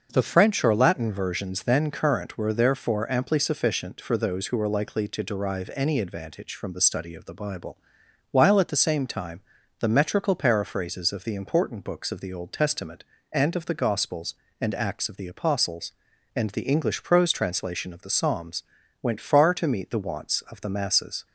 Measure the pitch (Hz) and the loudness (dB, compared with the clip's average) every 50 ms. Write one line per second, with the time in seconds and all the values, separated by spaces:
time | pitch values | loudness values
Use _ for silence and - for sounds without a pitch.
0 | _ _ - 135 117 - - 165 202 220 202 - - 117 107 107 123 156 185 - | _ _ 0 2 2 6 6 6 6 6 4 2 4 4 6 6 6 4 4 2
1 | 117 110 98 101 95 92 87 - 101 92 95 - - - 123 143 156 151 - - | -2 -2 0 0 -2 -2 -2 -4 -4 -4 -6 -4 0 2 2 2 2 0 -2 0
2 | - 151 131 101 87 - - - 107 107 107 113 120 131 135 - - - 107 104 | 0 0 0 0 -4 -8 -6 -2 0 0 2 4 4 4 2 0 0 -2 0 0
3 | 107 - 127 123 120 - 156 147 - - 151 - - 113 101 - - 92 95 - | 0 0 -2 -2 0 0 0 0 2 0 0 0 0 0 0 0 -6 -6 -10 -12
4 | - - 120 107 113 98 90 95 98 - - 113 107 104 104 104 107 - - 113 | -2 -2 0 2 2 0 0 -2 -2 -2 -2 0 0 0 0 0 -2 -2 -2 -4
5 | 104 104 - - 101 - 104 95 101 98 95 95 92 - - 135 139 151 156 127 | -2 -2 -4 -6 -4 -4 -2 -2 -2 -2 -2 -4 -4 -6 -2 -2 0 2 2 0
6 | 98 87 - 85 80 80 - - - - - - - 95 85 90 - - - - | 0 -2 -4 -8 -8 -10 -12 -12 -12 -12 -10 -8 -8 -6 -2 0 0 0 0 0
7 | 80 85 82 80 - - 85 - 104 101 98 87 - 80 - _ _ _ _ _ | -6 -6 -10 -12 -12 -14 -10 -6 -6 -6 -6 -6 -8 -10 -12 _ _ _ _ _
8 | _ _ _ _ _ _ - 131 139 180 208 202 180 - - - - 165 147 147 | _ _ _ _ _ _ 6 6 6 8 8 4 4 2 0 0 0 2 2 0
9 | 135 - - 110 90 85 85 92 _ _ _ _ _ _ _ _ - 110 110 131 | -2 -2 -4 -6 -6 -6 -10 -12 _ _ _ _ _ _ _ _ 0 4 4 4
10 | 156 - - 202 - - 180 - - 127 113 104 101 - - 101 87 87 - 90 | 4 4 0 0 2 0 0 2 2 2 4 4 0 -2 -2 -4 -4 -4 -6 -4
11 | 87 - 104 92 - 117 104 98 98 - - 165 - - 120 104 - - 85 - | -4 -4 -4 -2 -6 -4 -4 -4 -4 0 2 0 0 0 -4 -8 -6 -6 -8 -6
12 | - - 107 87 - 92 92 90 87 90 - - 151 147 - - 98 80 85 - | -6 -6 -6 -6 -6 -6 -6 -6 -8 -10 -2 -2 0 0 0 -6 -8 -10 -12 -14
13 | - _ _ _ _ _ - - 139 165 170 175 160 - 160 - 131 110 101 95 | -18 _ _ _ _ _ 0 0 0 2 0 -2 -4 -4 -2 0 0 0 0 0
14 | - - 90 82 85 - - _ _ _ _ _ 117 110 - - 110 101 - - | -2 -6 -6 -8 -8 -10 -12 _ _ _ _ _ -2 -2 -2 -2 -2 -4 -4 -4
15 | - - 95 - 98 87 87 - - 165 147 127 - - 85 85 - - _ _ | -8 -10 -8 -8 -10 -10 -8 -4 -2 0 0 0 0 -2 -4 -10 -12 -14 _ _
16 | _ _ _ _ _ _ _ 127 110 104 - 113 - 127 135 156 143 113 - - | _ _ _ _ _ _ _ -2 -2 0 -2 -4 0 0 0 2 2 0 -2 -2
17 | _ - 175 175 180 165 - - 110 90 87 - - 92 90 - - 90 87 90 | _ 4 4 4 4 2 0 -2 -2 -2 -2 -4 -4 -4 -6 -6 -8 -8 -12 -12
18 | - 95 - - - 156 120 87 82 82 - - _ _ _ _ _ _ _ _ | -8 -4 -2 0 0 0 0 -2 -6 -8 -10 -10 _ _ _ _ _ _ _ _
19 | - 120 113 - - - - 143 151 170 180 - 175 151 123 98 - _ - 110 | -2 -2 -2 -2 0 4 6 6 8 6 4 2 0 0 0 0 -2 _ -4 -2
20 | 95 95 76 76 - - - - - - - - - 104 98 101 101 95 - - | -2 -2 -6 -6 -4 -4 -4 -6 -4 -10 -14 -8 -6 -4 -2 -2 -2 0 0 0
21 | 95 - - - - _ | -2 -2 -10 -12 -10 _